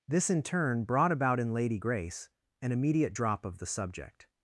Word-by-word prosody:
This 170 +7 +2
in 170 -6 +2
turn 135 -7 0
brought 135 - +4
about 130 -5 +2
in 115 -1 -1
Lady 115 -2 -1
Grace 100 -6 -4 0.3
an 125 -1 -1
immediate 150 +5 +2
drop 110 -5 -1
of 95 -1 -9
the - - -10
subject. 90 -2 -7
125 Hz, 190 wpm, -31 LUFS, 115-150 Hz, 0.3 s, brought